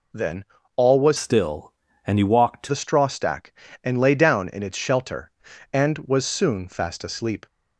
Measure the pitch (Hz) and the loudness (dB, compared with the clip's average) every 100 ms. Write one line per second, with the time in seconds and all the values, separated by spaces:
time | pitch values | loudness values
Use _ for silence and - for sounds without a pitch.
0 | _ 110 92 87 - _ _ - 123 135 | _ -6 -6 -6 -14 _ _ 2 4 6
1 | 147 143 - 113 82 73 - _ _ _ | 4 0 2 0 2 -6 -14 _ _ _
2 | - 101 101 120 120 - - 143 - 151 | -2 0 4 4 4 0 -6 -6 0 0
3 | 139 - 92 71 - _ - - 127 123 | 0 -2 -6 -6 -12 _ -20 -8 -4 2
4 | 135 139 160 117 90 98 101 - - 131 | 2 4 4 2 -2 -8 -10 -8 -2 -2
5 | - 71 - _ - - - 135 147 151 | -2 -12 -12 _ -20 -20 -6 0 0 -2
6 | - 135 131 - 185 101 90 - 87 - | -2 -2 -2 -2 -2 -2 -8 -6 -6 -6
7 | 90 - 113 101 - _ _ | -12 -6 -6 -6 -10 _ _